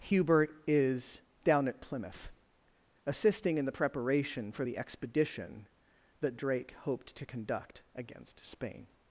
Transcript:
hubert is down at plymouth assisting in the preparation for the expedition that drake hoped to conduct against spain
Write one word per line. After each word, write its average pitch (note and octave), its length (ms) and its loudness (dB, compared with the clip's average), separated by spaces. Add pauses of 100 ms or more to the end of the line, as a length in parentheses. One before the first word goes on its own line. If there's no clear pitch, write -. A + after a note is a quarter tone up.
hubert D#3 640 4
is C3 560 2 (220)
down D3 240 6
at B2 120 -4
plymouth - 520 -10 (720)
assisting E3+ 520 2
in C#3+ 80 0
the C3+ 60 0
preparation C3+ 840 0
for C#3+ 100 -4
the B2 160 -2
expedition A#2 880 -4 (520)
that B2+ 160 -2
drake C3 460 -2
hoped - 340 -6
to C#3 100 -12
conduct A2+ 580 -8 (120)
against - 500 -14
spain - 440 -12 (220)